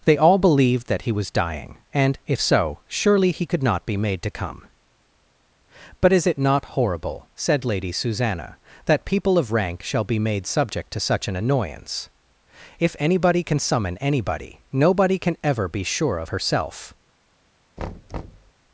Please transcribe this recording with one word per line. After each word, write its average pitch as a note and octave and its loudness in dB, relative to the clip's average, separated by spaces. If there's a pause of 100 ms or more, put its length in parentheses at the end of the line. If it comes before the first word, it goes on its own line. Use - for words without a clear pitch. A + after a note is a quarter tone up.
They D3+ 6
all E3 6
believed C#3 4
that G2 -2
he A#2+ -2
was G#2 -2
dying, E2 -4 (160)
and, C3+ 2
if C#3 -2
so, E2+ 0
surely G3 2
he E3+ -4
could C#3+ -2
not G2 0
be G#2 -2
made G2+ -2
to G#2 -4
come. - -10 (1300)
"But F#3 6
is F3 4
it F3 2
not C#3 0
horrible," F2 -2
said C#3 -2
Lady F#2+ -2
Susanna, G2+ -4 (280)
"that D3+ 2
people F#3+ 2
of A#2 0
rank F#2 -2
shall A2+ -2
be G#2+ 0
made G#2+ -2
subject - -4
to G#2+ -6
such - -2
an F#2+ -4
annoyance! G2+ -4 (720)
If E3+ 0
anybody F3 2
can D3 0
summon G2 -2
anybody, A#2+ -4 (100)
nobody F#3 2
can E3+ -2
ever A2+ 0
be F#2+ -4
sure A#2 -2
of E2 -6
herself!" - -4 (1800)